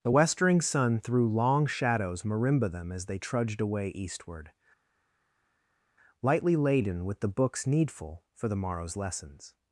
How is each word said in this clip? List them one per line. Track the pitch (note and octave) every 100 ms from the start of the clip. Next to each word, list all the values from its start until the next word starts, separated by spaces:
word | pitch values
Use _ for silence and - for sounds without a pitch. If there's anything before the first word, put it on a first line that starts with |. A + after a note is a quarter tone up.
The | A#2+
westering | C#3 E3 - F#3 F3
sun | D#3+ D3 B2 A2+
threw | A#2+ B2 A#2
long | A2 A#2+ C#3
shadows | D3 - B2 A2+ F#2 F2+
marimba | G#2+ G#2+ B2+ C#3+ G#2+
them | F2 E2+
as | F#2 F#2
they | F#2+
trudged | - A#2+ A2+ G#2+
away | G#2+ G#2 G2
eastward, | F#2 F#2 - - E2 D2+ _ _ _ _ _ _ _ _ _ _ _ _ _ _ _ _ _
lightly | B2 D#3 F3 E3
laden | C#3+ C#3 G2+ F2
with | F#2 G2+
the | G#2+
books | G2 C3 -
needful | C3+ D3+ D#3 - D#2 E2 _
for | - A2+
the | G2+
morrow's | F#2 F2 E2+ G2+
lessons. | G2 - D2 D2 - _ _